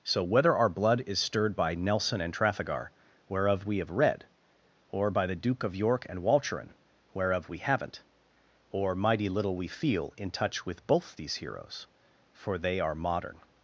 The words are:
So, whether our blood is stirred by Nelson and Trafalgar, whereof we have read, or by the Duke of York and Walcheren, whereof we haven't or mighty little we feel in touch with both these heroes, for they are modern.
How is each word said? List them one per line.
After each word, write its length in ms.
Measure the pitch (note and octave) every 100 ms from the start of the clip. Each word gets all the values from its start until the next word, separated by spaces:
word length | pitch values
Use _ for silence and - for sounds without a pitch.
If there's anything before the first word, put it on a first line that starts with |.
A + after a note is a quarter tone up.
So, 200 | - G#2+
whether 320 | F2+ A#2 E3
our 140 | A2 A2+
blood 340 | F#2 G#2+ A#2+
is 140 | G2+ G2
stirred 360 | - A2 G#2+
by 200 | G2 E2+
Nelson 460 | E2+ F#2+ G#2+ - G#2
and 120 | E2+
Trafalgar, 580 | E2+ G#2+ - E2 C#2 A#1+ _ _ _ _
whereof 360 | F#2+ G2+ G2
we 120 | G2 G2+
have 120 | E2
read, 340 | F#2 D3 - - _ _ _ _ _ _
or 220 | G2 G#2
by 160 | G2 F#2
the 100 | F2+
Duke 260 | A#2+ B2+
of 140 | G#2+ F#2+
York 300 | G#2+ B2+ -
and 120 | F#2
Walcheren, 500 | F#2 C#3 - D2 - - _ _ _
whereof 340 | F#2+ F#2 F#2 E2
we 100 | E2
haven't 440 | C3+ C3+ - - _ _ _ _ _ _ _
or 220 | G2 F#2+
mighty 340 | F#2 G#2+ A2+ G#2
little 280 | F#2 G2+ F2+
we 120 | F2
feel 440 | - D#3+ F#2 C#2+ -
in 140 | G2
touch 360 | - G#2+ - -
with 200 | E2+ -
both 300 | E3 - -
these 200 | D2+ -
heroes, 500 | - - - - - _ _ _ _
for 260 | - - F2+
they 220 | F2+ F#2
are 140 | D#2+
modern. 440 | D#2+ E2+ F2 - - - _